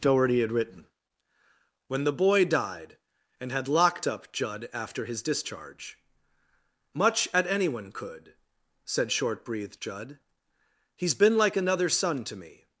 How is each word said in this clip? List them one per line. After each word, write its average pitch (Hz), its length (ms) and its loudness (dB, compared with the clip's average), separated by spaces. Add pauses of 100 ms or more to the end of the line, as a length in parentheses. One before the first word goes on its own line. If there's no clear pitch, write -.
Doherty 131 400 4
had 113 100 0
written 113 360 -2 (1040)
when 139 140 -2
the 147 80 2
boy 190 320 4
died, 101 500 -2 (440)
and 127 120 -8
had 135 160 -4
locked 170 400 2
up 117 240 -6
Judd 110 400 -6
after 117 320 -8
his 113 180 -6
discharge. - 760 -8 (960)
"Much 214 400 2
at 180 140 4
anyone 147 440 -2
could," 82 440 -12 (500)
said 117 260 -2
short 113 320 -2
breathed 104 380 -8
Judd, 113 360 -10 (760)
"he's 175 200 -2
been 220 220 6
like 208 200 4
another 180 320 2
son 151 340 0
to 110 140 -10
me. 82 280 -18 (160)